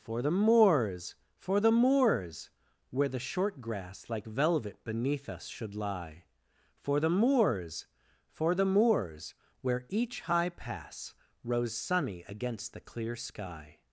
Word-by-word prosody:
For 115 0 -4
the 145 - +2
moors! 175 - +5 0.2
For 195 +2 +1
the 225 +2 +5
moors, 235 - +3 0.4
where 140 +3 +1
the 130 -2 -4
short 180 - -2
grass 100 -5 -8
Like 115 -2 -4
velvet 125 - 0
beneath 130 +5 -2
us - - -8
should 110 -3 -8
lie! 90 -6 -6 0.5
For 145 +1 0
the 160 +1 +2
moors! 180 - +2 0.4
For 165 +3 0
the 195 +2 +3
moors, 195 - +2 0.3
where 125 -1 -1
each 240 +4 -2
high 170 +1 +1
pass 175 - -9 0.3
Rose 120 -1 -1
sunny 120 - -1
against 105 +1 -6
the - - -11
clear 115 0 -6
sky! 85 -10 -9
125 Hz, 140 wpm, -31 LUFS, -, 0.5 s, moors